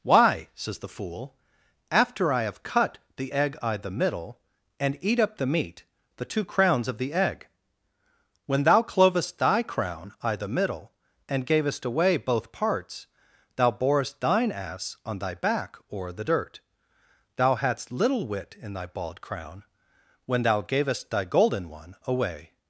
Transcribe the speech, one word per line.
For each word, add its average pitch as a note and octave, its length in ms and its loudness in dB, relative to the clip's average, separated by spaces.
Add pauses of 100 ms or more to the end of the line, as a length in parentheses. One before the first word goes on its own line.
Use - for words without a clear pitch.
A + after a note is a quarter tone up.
"Why," C#3+ 520 6
says - 240 -8
the F#2+ 100 -10
fool, F#2+ 460 -8 (560)
"after F3+ 420 2
I B2 100 2
have G#2+ 200 -6
cut - 340 0 (200)
the C3 160 -6
egg C#3+ 300 0
i' A2+ 140 -2
the G2 160 -6
middle, G#2+ 480 -4 (400)
and C#3 220 0
eat A3+ 180 0
up G#3 160 0
the C3+ 100 -2
meat, C3 380 -2 (320)
the - 80 -8
two G#3+ 220 -2
crowns D3 420 4
of A2 120 -6
the C3+ 120 -2
egg. D#3+ 360 -2 (960)
When C#3 180 0
thou F#3 180 6
clovest F#3 560 2
thy F3 240 4
crown F#2 600 -6
i' A2 160 -2
the G2+ 100 -6
middle, A2+ 460 -4 (360)
and C3 180 -2
gavest D3+ 380 0
away D#3+ 320 2
both A#2 360 -2
parts, - 560 -4 (480)
thou B2 160 4
borest C3+ 480 0
thine G3 320 2
ass F#2 520 -10
on G#2+ 140 -4
thy F#2 160 -4
back E3+ 420 -4 (140)
o'er F#2 220 -6
the G2+ 120 -8
dirt: C#3+ 380 -2 (800)
thou B2+ 180 4
hadst B2 340 -2
little F#3+ 380 0
wit G2+ 320 -6
in G#2 140 -10
thy F2+ 120 -6
bald F2 360 -8
crown E2+ 420 -10 (600)
when B2 160 0
thou A2 180 4
gavest C3+ 500 -2
thy G2+ 140 0
golden G#2+ 460 2
one D#2 320 -16
away. F2+ 500 -4 (180)